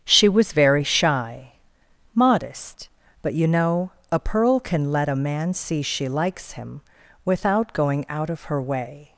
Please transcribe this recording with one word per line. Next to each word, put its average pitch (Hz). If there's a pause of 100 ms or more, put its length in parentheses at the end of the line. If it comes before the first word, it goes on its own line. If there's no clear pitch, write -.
She -
was 208
very 143
shy 127 (600)
modest, - (320)
but 131
you 165
know 170 (200)
a 165
pearl 233
can 147
let 147
a 143
man 147
see 156
she 143
likes 156
him 120 (440)
without 196
going 143
out 151
of 165
her 143
way. 135 (100)